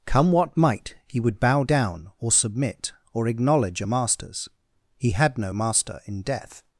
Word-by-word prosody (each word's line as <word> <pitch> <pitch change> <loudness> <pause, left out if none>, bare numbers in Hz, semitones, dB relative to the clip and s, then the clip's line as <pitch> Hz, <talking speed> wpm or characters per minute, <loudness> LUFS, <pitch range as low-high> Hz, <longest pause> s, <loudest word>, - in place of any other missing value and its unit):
Come 135 +8 +4
what 175 -1 +2
might, 160 -1 +1
he 125 - -4
would 115 -4 -1
bow 130 +4 +4
down 100 - -1
or 115 0 -4
submit 115 +1 +2 0.2
or 115 0 -2
acknowledge 120 - +1
a - - -5
masters. 120 +1 -1 0.5
He 120 - -1
had 150 -4 +2
no 100 -4 -4
master 110 +3 0
in 100 -2 -9
death. - - -7
120 Hz, 170 wpm, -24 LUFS, 105-135 Hz, 0.5 s, Come